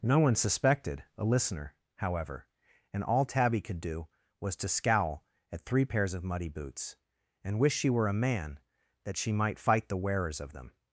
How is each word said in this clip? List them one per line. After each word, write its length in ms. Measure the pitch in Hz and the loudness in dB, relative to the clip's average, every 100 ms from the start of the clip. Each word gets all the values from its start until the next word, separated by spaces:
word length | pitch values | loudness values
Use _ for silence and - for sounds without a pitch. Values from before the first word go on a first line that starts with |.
No 160 | 110 147 | 4 6
one 160 | 147 | 6
suspected 680 | 113 107 - 131 139 - 69 - - | 4 2 2 2 2 -2 -8 -10 -4
a 60 | |
listener, 520 | 104 123 - 82 73 _ _ - | 2 2 2 -4 -8 _ _ -6
however, 500 | 95 87 76 65 - _ _ _ _ | -2 -2 -4 -10 -14 _ _ _ _
and 120 | 101 | -4
all 200 | - 123 | 0 0
Tabby 380 | 139 135 123 113 | 2 2 2 2
could 180 | - 87 | -2 -6
do 280 | 85 80 80 _ _ _ | -4 -6 -8 _ _ _
was 160 | 98 - | -8 -6
to 100 | 98 | -4
scowl 560 | - 117 110 85 73 _ _ _ | -2 2 2 2 -4 _ _ _
at 100 | 87 | -14
three 240 | - 127 | 0 0
pairs 280 | 131 113 98 | 2 0 0
of 100 | 90 | -2
muddy 260 | 92 87 82 | -4 -4 -4
boots, 480 | 76 69 - - - _ _ _ _ | -8 -10 -10 -12 -14 _ _ _ _
and 160 | 98 107 | -4 2
wish 140 | 147 | 2
she 160 | - 143 | 2 2
were 180 | 120 107 | 2 2
a 60 | |
man 460 | 101 127 110 78 73 _ _ _ _ | 2 0 -2 -4 -10 _ _ _ _
that 140 | - 95 | -8 -4
she 140 | - | -2
might 280 | 107 107 - | 0 0 0
fight 320 | - 110 - | 2 2 2
the 80 | 95 | -4
wearers 420 | 98 98 87 76 | 0 0 -2 -4
of 140 | 71 | -10
them. 180 | 73 64 _ _ | -12 -16 _ _